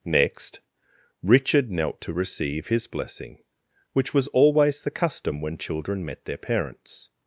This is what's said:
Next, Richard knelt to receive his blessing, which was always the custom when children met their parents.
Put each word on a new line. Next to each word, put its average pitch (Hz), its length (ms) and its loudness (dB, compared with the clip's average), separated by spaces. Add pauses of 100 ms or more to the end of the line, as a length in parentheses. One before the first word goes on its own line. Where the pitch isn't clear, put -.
Next, - 560 0 (600)
Richard 131 500 4
knelt 80 300 -2
to - 120 -6
receive 80 560 -4
his 117 200 0
blessing, 64 520 -8 (540)
which 135 220 0
was 131 140 2
always 147 540 4
the - 80 -4
custom 78 520 -2
when 80 160 -4
children 82 480 -4
met 67 200 -10
their 71 120 -6
parents. - 720 -6 (160)